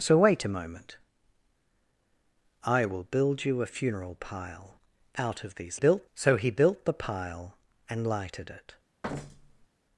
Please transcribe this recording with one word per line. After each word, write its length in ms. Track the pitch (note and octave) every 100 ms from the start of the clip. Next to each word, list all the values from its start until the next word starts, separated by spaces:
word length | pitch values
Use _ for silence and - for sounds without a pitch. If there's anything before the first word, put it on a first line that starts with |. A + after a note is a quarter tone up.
So 160 | - D#3+
wait 260 | G#3 E3+
a 40 | G2+
moment. 480 | F#2+ E2 E2+ - - _ _ _ _ _ _ _ _ _ _ _ _ _ _ _ _
I 240 | - B2+ G#2+
will 160 | F#2
build 420 | F2+ C3 C#3 C#3
you 160 | C#3 B2+
a 60 | A2
funeral 480 | - C3 G2+ F2+
pile 640 | F2 - G2 F2 E2 F#2 - _ _ _
out 280 | - A#2+ A2+
of 100 | G2+
these 240 | - F2
built." 340 | - C#3+ G3 -
So 240 | - C#3+ B2
he 140 | A#2+
built 340 | G#2+ D#3+ G3+
the 80 | -
pile 640 | D3 - G2 F2+ E2+ F2+ - _ _ -
and 180 | A2+ A2+
lighted 440 | G#2 F#2 - D#2+
it. 240 | - - - _ _ - - - - - - _ _ _